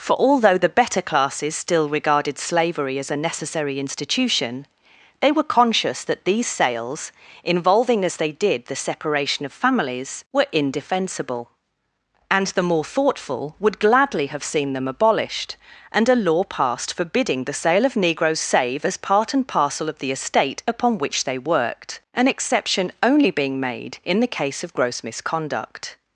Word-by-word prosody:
For - - +1
although 245 -8 +5
the 175 -2 +1
better 235 -5 +3
classes 150 0 0
still 160 -4 +1
regarded 145 -1 0
slavery 165 -5 -1
as 140 +2 -6
a 145 0 -3
necessary 155 -4 -3
institution, 140 - -1 0.5
they 270 +1 +5
were 310 0 0
conscious 235 -2 +3
that - - -4
these 215 +7 +1
sales, 120 +5 -2 0.3
involving 190 +6 +3
as 175 - -1
they 155 -2 -1
did 145 -6 -1
the 135 - -8
separation 145 0 -2
of 135 - -10
families, 135 - -1
were 280 +1 +3
indefensible, 150 -3 -3 0.8
and 195 +1 +4
the 190 0 0
more 170 -3 +1
thoughtful 250 - -2
would 215 0 +1
gladly 250 - +4
have 145 0 -7
seen 140 -2 -1
them 130 0 -4
abolished, 220 - 0 0.4
and 225 +4 +3
a 255 - +7
law 185 -5 +2
passed - - -2
forbidding 180 - -1
the 145 +2 -5
sale 175 +7 +4
of 275 -1 0
negroes 165 -5 +2
save 130 +1 +1
as 185 - -1
part 210 +6 +1
and 265 -2 +1
parcel 145 +3 0
of 155 -1 -6
the 135 -2 -3
estate 135 0 0
upon 235 0 +1
which - - -1
they 130 -2 -3
worked, 155 +6 -2
an 250 +2 +4
exception 205 -8 0
only 280 +2 +6
being 135 -6 -2
made 125 -3 -6
in 180 +4 +1
the 245 +1 +1
case 140 +1 -4
of 175 - -9
gross 120 -1 -1
misconduct. 150 +6 -6
165 Hz, 160 wpm, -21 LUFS, 140-215 Hz, 0.8 s, a